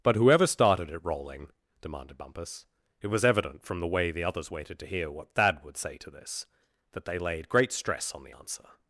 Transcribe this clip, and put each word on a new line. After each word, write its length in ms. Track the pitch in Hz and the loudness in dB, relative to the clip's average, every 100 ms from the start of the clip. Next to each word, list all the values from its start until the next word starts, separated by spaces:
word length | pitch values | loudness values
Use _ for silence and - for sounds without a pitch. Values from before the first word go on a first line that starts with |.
"But 120 | 127 | 2
whoever 320 | 107 120 165 185 | 6 6 8 6
started 420 | - 113 90 80 | 6 6 6 0
it 140 | 82 | -6
rolling?" 460 | 85 73 71 69 73 _ _ _ | -4 -4 -6 -12 -14 _ _ _
demanded 360 | - 73 67 - | -10 -10 -12 -16
Bumpus; 500 | 71 - 85 - _ _ _ _ | -14 -12 -12 -14 _ _ _ _
it 80 | 101 | -2
was 160 | 110 | 2
evident 380 | 123 104 71 73 | 4 4 0 -12
from 160 | - 90 | -8 -4
the 60 | 85 | 0
way 240 | 90 87 | 0 0
the 140 | 82 | -2
others 260 | 85 87 78 | -4 -4 -8
waited 280 | 82 76 87 | -12 -12 -14
to 80 | 85 | -8
hear 240 | 95 80 | -6 -6
what 240 | 73 - | -8 -6
Thad 280 | - 104 76 | 2 2 2
would 140 | 76 - | -12 -10
say 200 | 76 - | -10 -12
to 120 | 78 | -16
this, 360 | 71 - - - _ _ _ _ | -18 -14 -14 -14 _ _ _ _
that 120 | 92 | -12
they 140 | - 90 | -6 -4
laid 300 | 87 82 80 | -4 -6 2
great 240 | 123 131 | 2 2
stress 400 | - - 82 - | -2 -6 -6 -6
on 100 | 71 | -12
the 100 | 67 | -18
answer. 340 | 60 - - - - | -20 -14 -14 -14 -20